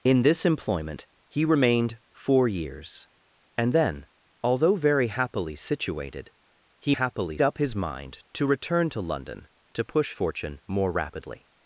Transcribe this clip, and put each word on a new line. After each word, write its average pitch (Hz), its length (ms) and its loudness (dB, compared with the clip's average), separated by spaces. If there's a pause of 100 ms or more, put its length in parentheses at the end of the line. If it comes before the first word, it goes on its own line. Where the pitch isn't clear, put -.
In 127 200 6
this 160 240 4
employment 80 580 -2 (220)
he 151 180 -2
remained 120 540 2 (120)
four 131 360 2
years, 78 600 -6 (500)
and 120 160 0
then, 95 340 0 (360)
although 131 320 2
very 143 340 2
happily 101 480 -4
situated, 73 760 -6 (480)
he 139 160 2
happily 113 500 -2
up 143 160 2
his 135 180 -2
mind 69 440 -6 (160)
to - 100 -2
return 160 460 0
to 110 100 -6
London 67 480 -6 (240)
to 117 100 -2
push - 300 0
fortune 78 560 -4
more 95 240 0
rapidly. 78 560 -6 (160)